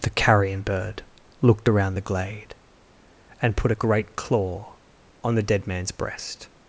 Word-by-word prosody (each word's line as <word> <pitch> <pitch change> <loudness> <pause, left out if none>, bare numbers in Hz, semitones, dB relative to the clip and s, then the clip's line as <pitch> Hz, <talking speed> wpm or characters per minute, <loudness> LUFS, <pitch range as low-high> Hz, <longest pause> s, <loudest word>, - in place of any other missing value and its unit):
The - - 0
carrion 95 -2 +4
bird 100 -3 -4 0.4
looked 115 -1 +5
around 100 -4 +3
the 95 - -4
glade, 100 +3 -6 0.9
and 115 -5 +2
put 115 +7 +1
a - - +3
great 110 -1 0
claw 90 -3 -2 0.5
on 120 -1 +1
the 110 - +2
dead 105 -1 0
man's 90 0 -3
breast. 95 - -8
105 Hz, 155 wpm, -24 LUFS, 95-110 Hz, 0.9 s, looked